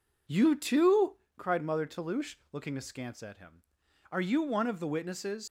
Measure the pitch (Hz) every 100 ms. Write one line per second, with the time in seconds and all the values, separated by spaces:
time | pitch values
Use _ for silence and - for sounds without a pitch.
0 | _ _ _ 160 311 294 - 254 349 415
1 | 392 - _ - 185 175 156 156 156 -
2 | 160 233 294 - _ 143 151 135 - -
3 | 123 113 107 98 87 82 _ _ _ _
4 | _ 185 185 277 302 214 233 185 165 156
5 | 170 180 196 214 214